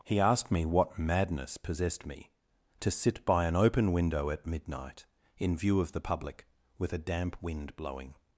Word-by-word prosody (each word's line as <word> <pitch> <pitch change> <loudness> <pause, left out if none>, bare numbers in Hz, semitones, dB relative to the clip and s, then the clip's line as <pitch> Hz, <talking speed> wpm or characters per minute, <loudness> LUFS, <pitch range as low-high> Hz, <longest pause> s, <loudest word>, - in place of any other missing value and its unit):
He 105 - +1
asked 120 +4 +4
me 85 -4 +2
what 85 +3 +2
madness 85 -3 0
possessed 90 -1 -3
me, - - -13 0.5
to - - +1
sit - - +1
by 85 -1 +5
an 85 +1 +1
open 110 0 +5
window 80 -4 +1
at 75 +1 -6
midnight, 75 -5 -8 0.3
in 90 -3 0
view 100 +2 +3
of 85 - -1
the - - -4
public, - - -6 0.3
with 90 -1 -3
a 90 - -2
damp 85 +2 -4
wind 75 -4 -7
blowing. 65 +1 -9
85 Hz, 180 wpm, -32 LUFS, 80-95 Hz, 0.5 s, by